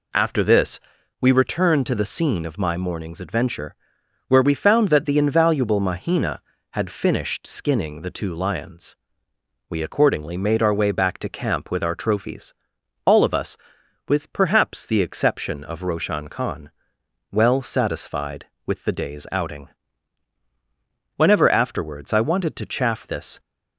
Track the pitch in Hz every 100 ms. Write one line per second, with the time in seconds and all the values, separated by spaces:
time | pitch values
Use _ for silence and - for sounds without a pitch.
0 | _ - 110 - 92 113 76 - _ _
1 | _ _ 127 127 127 - 180 151 127 110
2 | 104 - 165 92 80 90 92 85 90 82
3 | 80 82 85 113 123 - 76 _ _ _
4 | _ _ _ 131 131 139 202 226 202 147
5 | - 143 147 156 165 156 110 104 98 87
6 | - 175 85 - _ _ _ - 98 -
7 | 185 110 73 - - - - 131 78 76
8 | 87 - 101 82 95 85 78 82 - -
9 | _ _ _ _ _ _ _ 82 78 -
10 | 147 85 76 87 101 110 110 104 104 95
11 | 92 - 101 - 123 78 - 90 85 85
12 | - 104 - - - _ _ _ _ _
13 | - 214 117 73 - - _ _ _ _
14 | - 147 - - 175 208 - - - 110
15 | 87 - 127 - - 73 71 82 90 82
16 | - 78 73 - 123 73 71 _ _ _
17 | _ _ _ 101 117 135 127 135 110 80
18 | - 76 71 71 - _ - 95 - 87
19 | 73 73 - 92 85 73 71 _ _ _
20 | _ _ _ _ _ _ _ _ _ _
21 | _ - 165 202 143 107 123 - 78 71
22 | 73 110 127 185 170 - 107 - 120 110
23 | - 76 - - _ _ _